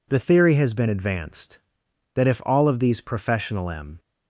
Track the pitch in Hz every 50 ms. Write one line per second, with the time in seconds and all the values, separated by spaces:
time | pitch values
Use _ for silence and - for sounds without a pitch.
0 | _ _ 135 131 - - 175 175 175 170 151 143 147 123 110 107 120 110 107 95
1 | 92 101 95 87 80 - - - - - - _ _ _ _ _ _ _ _ _
2 | _ _ _ 131 127 131 123 - - - 131 143 147 151 131 120 127 123 117 -
3 | - - 120 104 - - 117 110 - - 110 98 90 87 82 76 76 73 78 82
4 | _ _ _ _ _